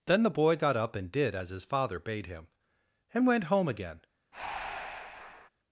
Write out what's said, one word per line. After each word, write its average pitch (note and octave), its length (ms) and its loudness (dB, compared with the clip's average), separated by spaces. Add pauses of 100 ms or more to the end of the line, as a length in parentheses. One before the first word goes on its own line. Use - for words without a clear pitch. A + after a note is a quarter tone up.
Then G3+ 160 6
the A3 80 4
boy D#3 240 4
got D3 220 2
up A2+ 180 -2
and F#2+ 160 -6
did C3 240 0
as F#2 140 -4
his F#2 140 -8
father C3 360 -2
bade G#2+ 260 -6
him, E2+ 220 -12 (640)
and B3+ 140 4
went A#3 180 4
home F#3 220 4
again. F2+ 340 -6 (1700)